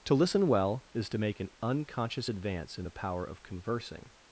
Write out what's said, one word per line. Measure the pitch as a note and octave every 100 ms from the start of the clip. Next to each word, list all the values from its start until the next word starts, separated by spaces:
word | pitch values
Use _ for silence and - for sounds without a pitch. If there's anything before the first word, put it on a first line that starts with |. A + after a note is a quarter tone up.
To | -
listen | C#3+ F3+ G3+ F#3
well | G#2+ F#2+ A#2+ -
is | A#2+ G#2
to | A2
make | G#2+ G#2
an | G2 -
unconscious | A2+ C#3 D3+ - A2+ - B2
advance | G2+ G2 F2+ D#2 -
in |
the | F2+
power | - F#2+ F2+ -
of | -
conversing. | - F2+ G2 A#2 - - - - -